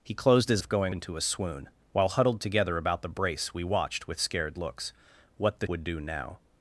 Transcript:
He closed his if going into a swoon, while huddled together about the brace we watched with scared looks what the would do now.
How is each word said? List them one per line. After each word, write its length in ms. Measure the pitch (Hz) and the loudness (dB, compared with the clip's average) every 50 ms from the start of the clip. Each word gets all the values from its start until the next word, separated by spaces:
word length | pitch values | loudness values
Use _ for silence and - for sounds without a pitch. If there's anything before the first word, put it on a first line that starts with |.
| _ | _
He 120 | - 110 | -10 -10
closed 340 | - - 135 123 127 117 - | 2 6 8 8 8 6 4
his 140 | 117 | 2
if 100 | 98 - | 2 2
going 260 | - 107 101 95 92 | 0 0 0 0 0
into 240 | 92 90 - - 85 | -2 -6 -8 -8 -6
a 60 | 80 | -4
swoon, 480 | - - - - 98 87 76 69 65 - _ _ _ _ | -4 -4 -2 -2 -4 -6 -6 -8 -12 -14 _ _ _ _
while 160 | _ 104 95 | _ 2 2
huddled 340 | 92 - - 127 127 117 104 | 4 4 4 4 4 2 0
together 360 | - 107 95 107 98 90 85 | -4 0 2 2 2 2 0
about 240 | 85 82 87 85 85 | 0 0 0 -2 -2
the 60 | - | -4
brace 460 | 87 78 - 95 92 78 71 - - - | -10 -4 -2 -2 -2 -2 -4 -6 -6 -4
we 100 | 87 85 | -6 -2
watched 440 | 90 101 95 80 - - - - | 0 0 0 0 -2 -6 -10 -8
with 120 | - 85 - | -8 -4 -4
scared 380 | - - - 87 78 78 73 | -4 -2 -2 -2 -4 -4 -6
looks 340 | 87 85 73 - - - - _ _ _ _ - - _ _ _ | -6 -8 -8 -8 -8 -12 -12 _ _ _ _ -20 -20 _ _ _
what 220 | - 98 107 - _ | 0 0 0 0 _
the 80 | - 85 | -4 -2
would 160 | 87 82 78 | -2 -4 -2
do 160 | 87 82 78 | -4 -4 -4
now. 380 | 73 78 80 71 64 65 - - _ _ _ _ | -4 -4 -4 -6 -6 -8 -12 -18 _ _ _ _